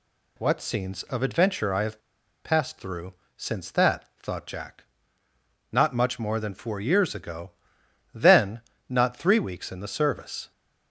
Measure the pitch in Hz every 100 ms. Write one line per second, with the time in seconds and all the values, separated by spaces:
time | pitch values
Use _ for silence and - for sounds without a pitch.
0 | _ _ _ _ 123 165 - 113 92 92
1 | - 123 127 - 190 - 104 95 107 -
2 | _ _ _ _ - 160 143 - 95 87
3 | 90 - _ _ - 104 - - 180 80
4 | _ _ - 90 - 90 73 - _ _
5 | _ _ _ _ _ _ _ 117 147 120
6 | 123 - 107 110 104 98 117 104 107 196
7 | 180 101 90 82 85 _ _ _ _ _
8 | _ 110 117 156 98 113 _ _ _ 123
9 | 123 - 170 220 107 87 - 92 101 -
10 | 151 - - - - _ _ _ _